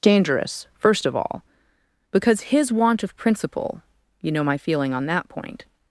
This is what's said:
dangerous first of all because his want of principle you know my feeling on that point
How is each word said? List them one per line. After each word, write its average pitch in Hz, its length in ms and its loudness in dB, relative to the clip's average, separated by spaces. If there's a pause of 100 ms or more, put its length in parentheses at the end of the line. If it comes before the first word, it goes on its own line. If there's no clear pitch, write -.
dangerous 180 640 2 (100)
first - 280 2
of - 100 -2
all - 280 -6 (680)
because 214 300 2
his 269 300 0
want 226 320 2
of 196 120 -8
principle - 680 -2 (400)
you 160 100 -4
know 151 120 0
my 143 140 0
feeling 143 360 -2
on 131 140 -4
that 170 220 -2
point - 360 -14 (240)